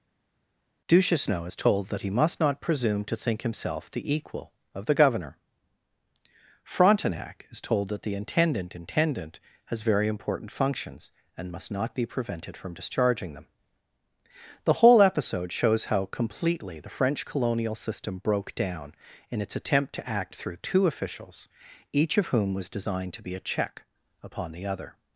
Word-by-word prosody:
Duchesneau 150 - +4
is 90 - -2
told 100 -1 +2
that 100 - -5
he 100 - -3
must 150 - +2
not 145 -3 +2
presume 115 -10 0
to 115 - -4
think 110 0 -3
himself 115 -3 -2
the 145 - -2
equal 155 - -7 0.2
of 100 +2 -9
the 150 - +3
governor. 115 - +3 1.3
Frontenac 185 - +2
is - - -2
told 100 -3 0
that 105 -1 -5
the 100 -2 -4
intendant 105 - 0
intendant 90 - -2 0.3
has 115 -2 -3
very 105 -1 +2
important 105 -1 -4
functions 135 -1 -3 0.3
and 90 +1 -8
must 95 +2 -5
not 105 +3 -4
be 125 - -1
prevented 115 -8 -7
from 90 -2 -10
discharging 95 - 0
them. 70 - -16 1.2
The - - +3
whole 235 -3 +11
episode 120 - +2
shows 110 -2 +3
how 95 -2 0
completely 115 - -3
the - - -15
French 135 +2 0
colonial 115 -4 -1
system 105 -4 -1
broke 100 +1 -2
down 80 -5 -5 0.3
in 115 - -4
its 105 - -3
attempt 140 -2 +1
to - - -8
act - - -4
through 85 - -7
two 190 - +2
officials, 155 - -6 0.4
each 150 +6 +3
of 200 - +3
whom 100 -6 +1
was 95 -2 -1
designed 95 -3 0
to - - -5
be 90 0 -7
a - - -8
check - - -2 0.4
upon 90 -3 -7
the 90 +5 -10
other. 95 -1 -6
110 Hz, 160 wpm, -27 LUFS, 95-140 Hz, 1.3 s, whole